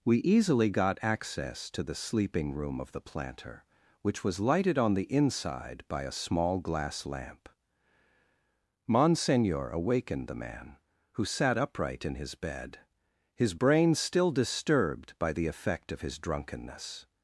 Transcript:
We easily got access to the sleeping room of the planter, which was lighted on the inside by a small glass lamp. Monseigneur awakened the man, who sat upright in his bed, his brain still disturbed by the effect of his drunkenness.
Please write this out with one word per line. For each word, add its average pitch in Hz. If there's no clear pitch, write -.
We 120
easily 170
got 95
access 85
to -
the 78
sleeping 85
room 71
of 65
the 76
planter, -
which -
was 95
lighted 156
on 110
the 95
inside 71
by 71
a 65
small 87
glass 76
lamp. 69
Monseigneur 117
awakened 85
the 62
man, 58
who 101
sat 123
upright 80
in 69
his 69
bed, 67
his 107
brain 151
still 180
disturbed 117
by 82
the 80
effect -
of 76
his 71
drunkenness. 69